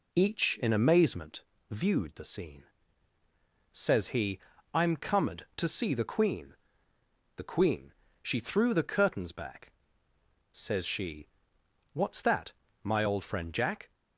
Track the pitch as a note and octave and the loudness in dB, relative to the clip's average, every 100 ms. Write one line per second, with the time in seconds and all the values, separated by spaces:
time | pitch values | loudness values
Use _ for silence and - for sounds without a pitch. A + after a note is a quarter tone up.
0 | _ - G3+ A3 - - A#2 G#2+ B2+ F3 | _ 2 2 2 -2 0 2 4 6 6
1 | D#3 F2 D#2 - _ _ _ G#2+ F3+ E3 | 4 0 -10 -14 _ _ _ -2 0 0
2 | D#2 - D#2 - E2 C#2+ - _ _ _ | -2 -8 -8 -6 -8 -14 -20 _ _ _
3 | _ _ _ _ _ _ _ - - B2 | _ _ _ _ _ _ _ -4 2 2
4 | - B2 G2+ F#2+ - - _ D#3+ E3+ E3 | 2 0 0 -2 -12 -20 _ 0 0 0
5 | - G3+ C3 E2+ - - E3 - A3+ B2 | 0 2 2 -4 -10 -4 -2 0 0 0
6 | - - G#3+ A#2+ C#2+ - _ _ _ _ | -2 0 0 0 -10 -20 _ _ _ _
7 | _ _ _ - - - F3+ E2 C#2 _ | _ _ _ -14 -6 2 2 2 -8 _
8 | _ _ - B2+ - G3+ A#3+ F#3 - - | _ _ -4 -4 0 2 4 2 0 2
9 | G3+ - F2 - D2 - - _ _ _ | 2 0 -8 -8 -12 -14 -20 _ _ _
10 | _ _ _ _ _ - - G2+ F2 - | _ _ _ _ _ -10 -2 -2 -2 -4
11 | F2+ D2+ - _ _ _ _ _ _ C#3+ | -6 -8 -16 _ _ _ _ _ _ -4
12 | G3 - A#3 C3 - _ _ _ G2 A2 | -4 0 0 0 -4 _ _ _ -2 2
13 | G#2 G2+ - F#2+ E2 E2 C3 G#3 - _ | 2 0 -2 -4 -2 -2 -2 -4 -14 _
14 | _ | _